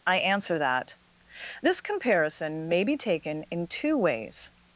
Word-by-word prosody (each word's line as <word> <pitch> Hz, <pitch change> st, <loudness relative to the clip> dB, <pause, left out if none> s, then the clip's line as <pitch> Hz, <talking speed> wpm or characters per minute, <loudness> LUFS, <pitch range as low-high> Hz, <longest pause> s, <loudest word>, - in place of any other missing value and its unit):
I 185 Hz, +1 st, +5 dB
answer 190 Hz, -2 st, +2 dB
that, 130 Hz, -4 st, -1 dB, 0.7 s
This 360 Hz, +1 st, +4 dB
comparison 160 Hz, -, 0 dB
may 175 Hz, +3 st, +3 dB
be 290 Hz, +7 st, 0 dB
taken 155 Hz, -, -3 dB
in 170 Hz, 0 st, -6 dB
two 300 Hz, -, 0 dB
ways. 110 Hz, -, 0 dB
170 Hz, 140 wpm, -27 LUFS, 155-220 Hz, 0.7 s, I